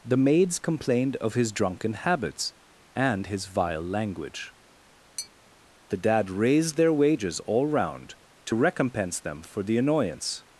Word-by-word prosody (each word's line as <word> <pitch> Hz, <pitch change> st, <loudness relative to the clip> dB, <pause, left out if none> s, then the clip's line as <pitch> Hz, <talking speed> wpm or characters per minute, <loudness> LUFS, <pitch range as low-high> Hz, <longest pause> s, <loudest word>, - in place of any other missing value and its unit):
The 125 Hz, +1 st, +1 dB
maids 170 Hz, +7 st, +5 dB
complained 135 Hz, -6 st, 0 dB
of 110 Hz, 0 st, -4 dB
his 120 Hz, -2 st, +2 dB
drunken 100 Hz, +1 st, -2 dB
habits 175 Hz, -, -2 dB, 0.4 s
and 120 Hz, -7 st, 0 dB
his 100 Hz, -1 st, -5 dB
vile 85 Hz, -4 st, -2 dB
language. 100 Hz, +1 st, -6 dB, 1.4 s
The -, -, -2 dB
dad 110 Hz, 0 st, +2 dB
raised 140 Hz, +11 st, +2 dB
their 165 Hz, 0 st, +5 dB
wages 145 Hz, -, +2 dB
all 140 Hz, -, +1 dB
round 70 Hz, -, -2 dB, 0.3 s
to -, -, -1 dB
recompense 115 Hz, -, +1 dB
them 75 Hz, +1 st, -9 dB
for 100 Hz, +5 st, -7 dB
the 110 Hz, +4 st, +1 dB
annoyance. 150 Hz, +5 st, 0 dB
115 Hz, 135 wpm, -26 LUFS, 95-145 Hz, 1.4 s, maids